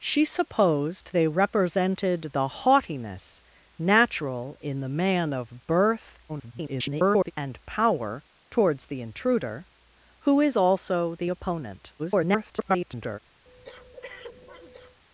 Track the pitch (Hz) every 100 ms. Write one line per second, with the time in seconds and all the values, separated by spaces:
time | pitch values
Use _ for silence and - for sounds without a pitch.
0 | - 294 302 - 349 - 190 147 147 185
1 | - 175 160 156 196 214 180 196 185 185
2 | 190 175 156 143 131 - 254 269 - 143
3 | 113 90 - - _ _ _ - 165 214
4 | 240 - 143 127 127 - 147 135 135 147
5 | 190 180 160 135 120 123 - 170 214 226
6 | - - - 151 117 - 156 135 143 147
7 | 185 208 180 156 139 117 - - 226 156
8 | 107 120 _ _ _ - 190 139 - 135
9 | 113 - 254 247 120 113 - _ _ _
10 | _ _ - 277 294 233 180 190 - 180
11 | 170 165 175 180 - 170 120 92 - _
12 | 160 202 165 214 - - - 185 175 120
13 | 117 104 _ _ _ - - - - -
14 | 523 - 466 - - - 320 - - _
15 | _